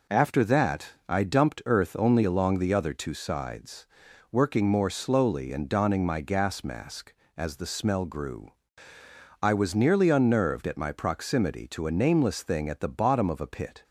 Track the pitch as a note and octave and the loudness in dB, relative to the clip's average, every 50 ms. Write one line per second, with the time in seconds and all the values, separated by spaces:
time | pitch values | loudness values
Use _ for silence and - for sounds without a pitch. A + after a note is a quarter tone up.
0 | _ _ G2 A#2 D3 - - C#3+ A#2 F#2+ C3 D3+ C3+ D#2+ C#2+ - - - - _ | _ _ 2 2 2 4 2 0 2 4 4 2 2 0 -2 -6 -10 -16 -20 _
1 | _ - F2 G2 G2+ F#2 - C3+ D3 D3+ - - - A#2+ A#2+ G2+ F2+ - - F#2+ | _ -2 0 0 0 2 4 4 4 2 0 -4 -2 2 2 2 2 0 -2 0
2 | G#2 A#2+ B2 A#2 A2 F#2 F2 F#2+ F#2 F#2+ F#2+ F#2 F#2 F2+ G2 G2+ D#2 D#2 C#2 - | 2 4 4 4 4 2 2 2 2 2 2 0 2 2 2 0 0 -2 -6 -6
3 | - D#2+ D2 - - - E2+ C#2+ C2 B1 A#1 A1 G#1+ - - - - _ _ - | -6 -8 -8 -8 -6 -6 -6 -6 -6 -8 -10 -14 -16 -18 -20 -20 -20 _ _ -20
4 | - - - - _ _ - A#2 D3 - - A#2+ G2+ G2+ G2+ G2+ G2 F#2+ - - | -20 -20 -20 -20 _ _ 0 0 0 2 2 0 2 2 2 2 2 0 -2 -6
5 | - - B2+ C3+ C3 A#2 E2+ C#2 C2 C2 C2 C#2+ D2+ C#2 - G2+ G#2 G#2 G2+ F#2+ | -2 0 2 2 2 2 0 -2 -6 -6 -6 -6 -4 -2 0 2 2 2 2 2
6 | F#2 F2 D#2+ D#2+ D2 - G2 F#2+ G2 G2 - - - D2 A#1+ A1 G#1 - - - | 0 0 -2 -4 -4 -2 0 0 0 -2 -4 -6 -8 -8 -10 -10 -12 -14 -16 -16
7 | - - _ _ _ _ _ - E2 D#2+ C#2+ - E2+ - - - - G#2+ G2 F#2 | -18 -20 _ _ _ _ _ -8 -6 -6 -6 -8 -10 -8 -8 -2 0 0 0 0
8 | F#2 E2 - D2+ C#2+ C2+ A#1+ G#1+ G#1 G1+ _ _ _ _ _ - - - - - | -2 -4 -6 -8 -8 -8 -8 -12 -14 -20 _ _ _ _ _ -20 -20 -20 -20 -20
9 | - - - - - - - _ - G#2 G#2+ G2+ G2+ F2+ F2 G#2+ A#2 D3+ G3 G3 | -20 -20 -20 -20 -20 -20 -10 _ 0 2 2 2 2 2 2 2 4 4 4 4
10 | F#3+ E3+ D3+ C#3 B2+ A#2 A#2 A2+ F#2+ D2+ C2 A#1+ - E2+ D2 C#2 D2+ D2 C#2+ - | 4 4 4 4 4 4 4 4 2 0 -2 -2 -6 -6 -6 -4 -6 -6 -6 -4
11 | - F#2 D#2+ - - - - C3 G2+ D#2 B1 A#1 A1+ - - - D#2+ D#2+ D#2+ F2+ | -4 -4 -4 -4 -6 -2 0 0 0 0 -4 -8 -14 -12 -8 -6 -4 -2 0 2
12 | A#2+ D#3 E3+ E3 C3+ G#2 - - - - F2+ D#2 D2+ D2+ D2+ _ - C#2+ C2+ - | 2 4 4 4 2 2 -2 -4 -6 -4 -4 -4 -2 -6 -6 _ -6 -8 -4 -2
13 | G#2+ B2 C#3 B2 G#2+ F2 D#2 C#2+ D2 - - - D2 - - - _ _ | 0 0 2 2 0 -2 -2 -4 -8 -10 -8 -10 -10 -10 -12 -20 _ _